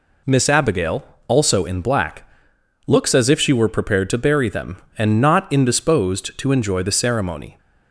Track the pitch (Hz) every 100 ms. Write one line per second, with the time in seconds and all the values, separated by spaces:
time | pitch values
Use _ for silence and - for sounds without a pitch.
0 | _ _ - 131 135 147 131 92 82 110
1 | - _ - 123 147 104 82 92 98 135
2 | 80 - - _ _ _ _ _ - 143
3 | - 143 117 151 - 127 110 - 92 98
4 | 95 120 147 147 117 - 62 - _ -
5 | 107 110 143 180 - 139 123 120 - 156
6 | 92 95 - - 135 135 104 90 92 -
7 | 123 117 92 76 64 - _ _ _